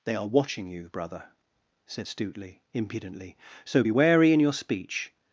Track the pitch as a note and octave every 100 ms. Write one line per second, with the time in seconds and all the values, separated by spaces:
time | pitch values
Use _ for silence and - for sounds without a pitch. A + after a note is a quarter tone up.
0 | - A2 G#2 C3+ C#3 - F#2 F2 E2+ F#2+
1 | E2+ F2 - _ _ _ _ _ _ -
2 | G#2 - G#2 G2+ F#2+ F#2+ _ B2 G#2 G#2+
3 | G#2 F#2+ G2 _ - - - C3+ A2+ A2+
4 | D#3+ E3 D#3+ D#3 D3 C#3 - G2+ - -
5 | - _ _